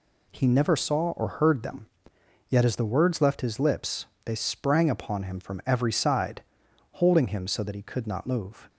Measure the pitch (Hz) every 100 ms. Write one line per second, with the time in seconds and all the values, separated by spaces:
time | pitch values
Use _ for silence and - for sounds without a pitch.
0 | _ _ _ - 127 127 151 156 - 151
1 | 170 - 104 - 156 135 - - 110 _
2 | - _ _ _ _ 127 120 - 110 123
3 | 180 165 143 - 120 107 147 98 - -
4 | - _ - 113 - - 139 156 165 117
5 | - 101 95 95 - 92 - 127 120 -
6 | 151 127 92 - _ _ _ _ _ -
7 | 180 170 117 101 92 - 101 101 - 131
8 | 107 95 - 127 95 - -